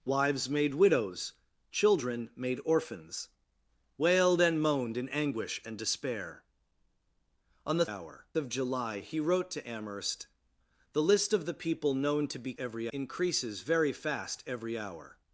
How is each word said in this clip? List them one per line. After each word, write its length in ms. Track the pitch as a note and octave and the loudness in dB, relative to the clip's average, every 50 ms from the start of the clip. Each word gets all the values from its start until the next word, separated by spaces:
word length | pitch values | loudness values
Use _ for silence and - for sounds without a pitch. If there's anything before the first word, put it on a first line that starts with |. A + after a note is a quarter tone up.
| _ | _
Wives 440 | B2+ C3+ C#3 C#3 C#3 C#3+ C3 - B2 | 0 2 2 2 2 2 0 -2 -2
made 240 | C#3+ D3 D3 C#3+ C3+ | 0 0 2 0 4
widows, 600 | D3+ G3 G3 D#3+ B2+ G#2+ F#2+ F2+ - - - - _ _ _ _ _ _ _ | 6 6 6 6 4 2 -2 -4 -8 -10 -10 -12 _ _ _ _ _ _ _
children 640 | - - G#3 G#3+ G#3 D#3 B2 B2 A#2+ A#2+ A#2 A2+ _ | -2 2 4 4 4 4 2 -2 -2 -4 -6 -8 _
made 240 | A#2+ B2+ B2+ B2+ B2 - | -6 -2 -2 -2 -2 0
orphans, 640 | D#3+ D#3+ D#3+ D#3 - A2 F2 D#2+ E2 - - - _ _ _ _ _ _ _ _ _ _ _ _ _ _ - | 2 2 2 2 -2 -12 -12 -12 -12 -12 -12 -12 _ _ _ _ _ _ _ _ _ _ _ _ _ _ 0
wailed 420 | D3 E3+ F3+ F#3 F#3 F3+ F3+ E3+ | 4 4 6 6 6 6 6 6
and 180 | F3 E3+ E3 D#3 | 6 4 4 4
moaned 380 | D#3 D#3 D3 C#3 B2 A2+ A2+ | 2 2 2 2 0 -2 -2
in 100 | B2 B2 C3 | -4 -4 -2
anguish 520 | C#3 D3 D3+ C#3+ A2+ A2+ G2+ F2+ - - - | -2 -2 -2 0 -2 -2 -4 -4 -6 -8 -8
and 140 | A2+ A2+ | -10 -8
despair. 680 | G2+ A2 - - - - C3+ A#2+ G#2 F#2 E2 E2 - _ _ _ _ _ _ _ _ _ _ _ _ _ _ _ _ _ _ _ _ _ _ _ _ _ | -6 -4 -4 -4 -4 -4 -4 -4 -4 -6 -10 -12 -14 _ _ _ _ _ _ _ _ _ _ _ _ _ _ _ _ _ _ _ _ _ _ _ _ _
On 100 | - D#3 | -2 2
the 80 | E3+ E3+ | 2 2
hour 440 | - G#2 F#2+ E2+ D#2+ - - - _ _ | 0 0 -10 -10 -12 -16 -18 -20 _ _
of 100 | D#3+ C#3+ | -2 -2
July 540 | B2 A2 C3 C3 B2 C3 B2+ A#2+ A2+ G#2+ G2+ | -2 -4 -2 -2 0 0 -2 -2 -2 -4 -6
he 180 | F#2+ - D#3+ D#3+ | -6 -4 -4 -2
wrote 320 | D3+ D#3+ F3+ F#3 F3+ F3+ | 2 2 2 0 0 -4
to 180 | - D3+ - A#2+ | -8 -10 -8 -8
Amherst: 580 | A#2 A2 G#2+ G#2 G2+ G2+ - - - - - _ _ _ _ _ _ _ _ _ _ _ _ _ _ | -8 -6 -6 -6 -6 -4 -4 -6 -6 -6 -12 _ _ _ _ _ _ _ _ _ _ _ _ _ _
"The 80 | D3+ | 0
list 320 | D#3 F3+ G#3 G3+ G3+ - A3 | 4 4 4 4 4 2 0
of 120 | F#3+ D#3 | 0 0
the 80 | D#3+ D#3 | -4 -6
people 400 | - - E3 D#3+ D#3+ - C#3+ C3+ | -4 -2 -2 -2 2 2 2 2
known 360 | C3+ C#3 D3 D3 D3 D3 - | 2 2 2 2 2 0 -2
to 100 | - C3+ | -4 -6
be 140 | A#2 C3 B2 - | -6 -8 -6 -6
every 280 | C3 B2 A2 A#2 A2+ A2+ | -6 -6 -4 -4 -6 -4
increases 720 | A2+ C#3 C3+ B2+ - - F3+ F3+ D3+ - C3 A#2 G#2 F#2+ | -4 -6 -6 -6 -2 -2 0 0 0 -2 -4 -4 -8 -8
very 300 | - B2+ E3 E3 D#3 C#3+ | -2 0 2 2 2 2
fast 500 | C3 - - D3+ C#3 A2+ F#2+ - - - - | 0 -2 -4 -4 -4 -4 -6 -8 -10 -10 -8
every 280 | C#3+ B2+ A#2 A2+ A2+ A2+ | -8 -8 -6 -4 -4 -4
hour. 440 | A2+ G#2+ G2 F2 D#2+ C#2+ C2 - _ _ _ | -4 -4 -6 -8 -10 -14 -16 -20 _ _ _